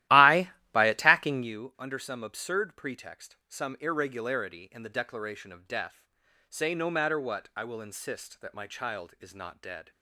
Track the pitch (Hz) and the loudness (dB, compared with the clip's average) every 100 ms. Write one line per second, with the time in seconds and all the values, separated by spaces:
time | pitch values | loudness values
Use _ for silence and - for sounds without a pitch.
0 | _ 139 143 165 185 - _ 113 110 107 | _ 10 10 8 0 -12 _ 4 4 6
1 | 156 165 156 135 117 107 127 - 131 135 | 6 6 2 -4 -6 -10 -12 -14 -12 -10
2 | - 123 110 - - 185 208 - 143 120 | -10 -10 -10 -10 -4 -2 -4 -8 -10 -10
3 | - - - _ _ - 139 131 151 156 | -14 -18 -20 _ _ -8 -8 -4 -2 0
4 | 143 120 117 131 98 - 95 120 110 123 | -2 -4 -4 -4 -4 -12 -18 -16 -8 -6
5 | 120 117 107 104 101 87 92 117 87 _ | -6 -8 -10 -10 -14 -18 -8 -6 -6 _
6 | _ _ _ _ _ - 156 170 170 165 | _ _ _ _ _ -4 -4 -2 -2 0
7 | 151 156 127 98 - - 113 113 107 98 | 0 -2 -4 -6 -8 -10 -8 -10 -10 -12
8 | - 113 - - 110 101 101 - 123 104 | -8 -10 -12 -16 -14 -12 -14 -8 -8 -8
9 | 87 _ 92 98 87 78 92 85 80 _ | -12 _ -18 -12 -12 -12 -14 -14 -14 _